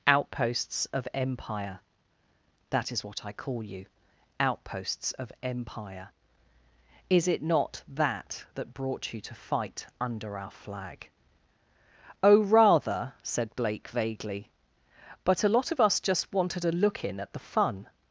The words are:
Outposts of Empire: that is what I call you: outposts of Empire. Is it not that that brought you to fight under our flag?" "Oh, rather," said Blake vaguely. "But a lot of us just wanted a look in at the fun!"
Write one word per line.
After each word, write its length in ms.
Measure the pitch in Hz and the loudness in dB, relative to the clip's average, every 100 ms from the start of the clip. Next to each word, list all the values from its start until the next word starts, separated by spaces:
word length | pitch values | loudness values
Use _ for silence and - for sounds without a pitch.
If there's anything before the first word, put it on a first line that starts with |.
| - | 6
Outposts 800 | 143 - - 120 123 - - - | 4 2 -2 -2 -2 -6 -8 -4
of 160 | 135 120 | -4 -4
Empire: 680 | 135 131 127 - 107 101 92 _ _ _ _ _ _ _ _ _ | -4 -2 -4 -6 -6 -6 -10 _ _ _ _ _ _ _ _ _
that 200 | 127 - | -4 -2
is 140 | 120 | -6
what 220 | 104 - | -8 -10
I 80 | 104 | -10
call 320 | - - 120 | -8 -6 -6
you: 220 | 107 98 98 _ _ _ _ _ | -6 -10 -14 _ _ _ _ _
outposts 720 | 131 120 - 135 - - - | -2 -2 -8 -8 -6 -8 -8
of 200 | - 117 - | -8 -10 -8
Empire. 680 | 127 123 117 - 104 92 95 _ _ _ _ _ _ _ _ - _ | -6 -6 -8 -10 -10 -12 -14 _ _ _ _ _ _ _ _ -20 _
Is 180 | 180 175 | 2 4
it 160 | 170 | 0
not 380 | 160 160 - - | 2 2 0 -8
that 600 | - 139 147 101 - - - | -12 -2 -2 -2 -10 -16 -12
that 220 | - 127 | -10 -10
brought 400 | 123 135 131 - | -6 -6 -4 -6
you 60 | 110 | -10
to 120 | - | -12
fight 540 | 117 - 127 104 - - _ | -16 -4 -4 -4 -10 -16 _
under 380 | 123 113 107 101 | -6 -6 -8 -8
our 140 | 98 | -10
flag?" 580 | - - 101 95 73 - _ _ _ _ _ _ _ _ _ - - | -14 -12 -10 -10 -14 -20 _ _ _ _ _ _ _ _ _ -20 2
"Oh, 180 | 202 208 | 8 8
rather," 760 | 202 220 220 165 - 95 123 - | 8 8 8 6 4 -4 -4 -10
said 320 | - - 113 | -6 -4 -2
Blake 340 | - 113 107 - | -2 -2 -2 -4
vaguely. 640 | 120 113 107 107 101 104 _ _ _ _ - - - | -2 -2 -4 -6 -8 -10 _ _ _ _ -20 -20 -4
"But 180 | - 180 | 0 4
a 60 | 208 | 4
lot 220 | 226 - | 4 2
of 100 | 311 | 2
us 180 | 214 - | 4 4
just 320 | - 185 - | 0 -2 0
wanted 320 | 196 180 175 | 0 0 0
a 80 | 175 | 0
look 320 | 170 208 208 | 2 2 2
in 160 | - 98 | -6 -4
at 140 | 98 | -8
the 60 | - | -10
fun!" 500 | - - 175 98 104 _ _ | -4 0 0 0 -12 _ _